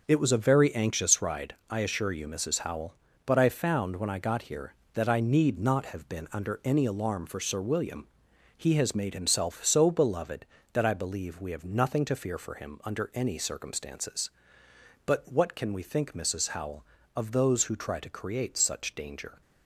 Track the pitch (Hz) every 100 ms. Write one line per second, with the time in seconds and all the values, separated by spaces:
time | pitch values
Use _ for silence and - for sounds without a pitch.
0 | - 151 135 120 117 139 147 117 110 -
1 | 90 - 90 76 71 - _ 110 101 -
2 | 101 85 76 78 - - - 82 80 _
3 | _ _ - 131 127 - 170 156 92 92
4 | 104 95 110 117 - 73 67 _ _ -
5 | 110 117 113 147 156 90 117 135 - 82
6 | 73 85 80 104 101 104 131 147 127 98
7 | 110 98 82 98 - 98 101 165 123 -
8 | - _ _ _ _ _ 165 151 120 104
9 | 101 95 87 - 87 - - 151 165 165
10 | 131 87 80 76 - - _ 120 113 98
11 | 92 101 90 82 95 80 90 107 127 147
12 | 143 135 92 85 - - 71 73 107 104
13 | 104 120 127 80 - 73 - - 69 67
14 | - - - _ _ - - - - _
15 | - 143 - 131 175 - 110 95 87 151
16 | 143 87 80 80 - 87 76 73 - _
17 | _ - 110 131 131 123 - 107 - 85
18 | - - 95 120 117 - - - - -
19 | 73 73 - - _ _